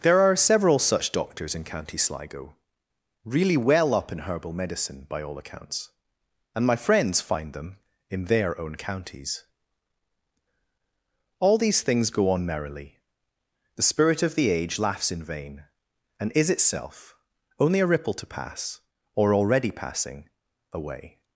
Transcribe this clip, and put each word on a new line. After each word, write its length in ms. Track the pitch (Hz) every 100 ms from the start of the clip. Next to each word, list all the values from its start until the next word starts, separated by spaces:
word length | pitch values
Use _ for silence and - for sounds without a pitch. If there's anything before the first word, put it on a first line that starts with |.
There 180 | 170 185
are 160 | 190
several 440 | 185 - 220 190 139
such 320 | - 101 -
doctors 420 | 87 - - 78
in 100 | 82
County 340 | 80 82 80 78
Sligo, 580 | - 69 73 71 69 _ _ _ _ _ _ _
really 340 | 113 139 190 160
well 360 | 117 156 156
up 180 | 107 -
in 80 | 82
herbal 340 | 95 85 85
medicine 520 | 85 90 87 - 67 69
by 140 | 73
all 160 | 76 71
accounts, 540 | - - - - - _ _ _ _ _ _
and 100 | 113
my 100 | 123
friends 460 | 120 - 214 120 90
find 320 | - 80 78
them 240 | 69 82 98 _ _ _
in 160 | 95
their 340 | 90 113 95 85
own 180 | 80 76
counties. 680 | - 95 87 71 69 - _ _ _ _ _ _ _ _ _ _ _ _ _ _ _ _ _ _ _ _
All 200 | 185 220
these 240 | 220 -
things 260 | - 120 110
go 220 | - 95
on 160 | 92 87
merrily. 500 | 76 73 71 71 _ _ _ _ _ _ _ _
The 120 | - -
spirit 360 | - 160 156
of 100 | 165
the 160 | 156 123
age 300 | 85 82 -
laughs 320 | 104 98 -
in 120 | 85
vain, 420 | 80 78 71 71 73 _ _ _ _ _
and 120 | 104
is 160 | 151 156
itself 640 | - - - 60 - - _ _ _ _ _
only 200 | 147 190
a 60 |
ripple 300 | 185 170 -
to 100 | 98
pass, 540 | - - 67 - - - _ _ _
or 220 | - 104
already 340 | 101 101 131 120
passing, 600 | - 69 - 64 69 73 _ _ _ _
away. 480 | 87 73 65 80 _ _